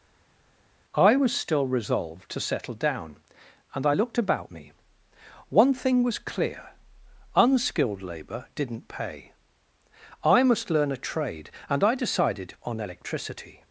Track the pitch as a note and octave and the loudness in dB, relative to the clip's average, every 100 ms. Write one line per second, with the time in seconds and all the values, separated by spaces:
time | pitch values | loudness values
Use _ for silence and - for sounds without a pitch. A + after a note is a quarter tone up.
0 | _ _ _ _ _ _ _ _ _ - | _ _ _ _ _ _ _ _ _ 4
1 | F3+ C4+ C4+ - - D3+ C3+ B2+ G#2+ A#2 | 6 6 2 -2 -2 0 2 -2 0 -2
2 | E2 F2 - - - A#2 - A2 D3+ B2+ | -2 -10 -10 -8 -4 -6 -6 -2 -2 -2
3 | D#2+ D2 _ - - _ _ C#3+ C#3+ D3+ | -8 -14 _ -20 -20 _ _ -2 0 2
4 | B3 - F#3 B2 E2+ E2 D2 - _ _ | 0 -2 0 -2 -4 -14 -16 -20 _ _
5 | _ _ - - - D3 C4 C4 C4 B3 | _ _ -20 -20 0 4 4 2 2 2
6 | A#3+ - - - C#3 D2+ - - - - | 2 -2 -8 -2 -2 -4 -16 -20 -20 -20
7 | - - - E3+ B3 C4 - - B2 G2 | -20 -20 -2 2 4 2 0 0 -2 -2
8 | F#2 E2 D2 A#2 - - B2+ A#2 - - | -6 -8 -8 -10 -10 -6 -6 -6 -10 -8
9 | G#2+ D2 - _ _ _ _ _ _ - | -8 -8 -16 _ _ _ _ _ _ -20
10 | - - D3+ G#3 C4 A#3+ - D#3 C#3+ C3 | -20 -2 4 6 6 2 2 2 2 -2
11 | - D#3+ C3+ D#2+ D2+ - - C#3 G3+ B3+ | -4 -4 -4 -6 -12 -18 -2 2 2 2
12 | C4 - C#3 G2 F#2 - - A2 G2+ F2 | -2 2 2 0 -8 -8 -6 -4 -6 -8
13 | - D3+ - B2 - - _ | -8 -8 -8 -12 -14 -20 _